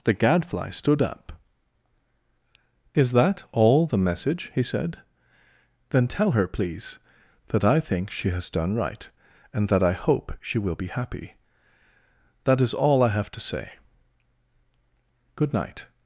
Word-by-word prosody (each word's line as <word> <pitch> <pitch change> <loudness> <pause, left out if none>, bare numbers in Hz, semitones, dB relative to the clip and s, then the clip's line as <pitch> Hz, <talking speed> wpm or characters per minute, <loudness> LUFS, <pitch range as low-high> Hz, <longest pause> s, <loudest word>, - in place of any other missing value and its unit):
The 115 - +3
Gadfly 170 - +1
stood 145 0 +2
up. - - -3 1.6
"Is 135 -4 +4
that 175 +10 +3
all 115 +9 +6
the 130 -10 -1
message?" 95 - -1
he 125 - +2
said. 165 +7 -3 0.9
"Then 125 -2 +3
tell 205 +11 +1
her, 100 -5 +2
please, 90 -3 -5 0.5
that - - -1
I 105 +10 +5
think 100 - -3
she 100 - -3
has 90 -1 -3
done 85 +6 -2
right, 115 - -4 0.4
and 105 -1 -1
that 95 -1 +4
I 90 -1 +4
hope - - -1
she - - -4
will 95 -7 -2
be 95 - -7
happy. 125 +7 -8 1.1
That 130 0 +4
is 125 -2 +4
all 140 -3 +4
I 120 - +5
have 105 -2 -2
to - - -10
say. - - -2 1.6
Good 150 -1 -1
night!" - - -4
120 Hz, 145 wpm, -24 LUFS, 95-145 Hz, 1.6 s, all